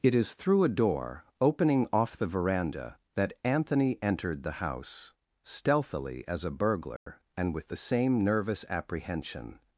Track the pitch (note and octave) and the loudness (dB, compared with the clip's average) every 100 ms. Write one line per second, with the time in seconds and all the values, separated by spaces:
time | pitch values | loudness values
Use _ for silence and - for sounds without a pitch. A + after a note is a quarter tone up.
0 | B2+ A#2+ A2 - F#3 G3 E3+ G2 A2 D2 | 6 4 0 -2 2 4 4 4 2 2
1 | B1 C2 - _ C3+ D#3 D#3 C3+ A#2+ G#2+ | -4 -10 -16 _ 2 4 4 4 4 2
2 | A2+ - G2 F#2 F2+ F#2 E2+ C#2 A#1+ - | 2 -2 -2 0 2 2 0 -4 -10 -14
3 | _ - G2 - B2 D3 D#3 C#3 C3+ A#2+ | _ -2 -2 0 0 0 2 2 2 0
4 | G#2 F#2 F2+ D2 D2 - E2 B1+ - - | 0 0 -2 -4 -6 -4 -6 -6 -10 -12
5 | - _ _ _ - - - D3 C3+ D2 | -14 _ _ _ -14 -4 2 2 0 -6
6 | C2+ B1+ - E2+ E2+ C#2 G#2+ G2 C2 A#1+ | -6 -10 -6 -4 -4 -2 0 0 -6 -12
7 | - - _ - F2+ D#2 - - - A#2+ | -14 -20 _ -4 -2 -2 -6 -10 -2 0
8 | C3 B2 G2 G#2+ G2+ G2+ - F2+ - E2 | 2 2 2 0 -2 -6 -4 -6 -4 -8
9 | - E2 - - A1+ - _ | -4 -6 -6 -12 -14 -16 _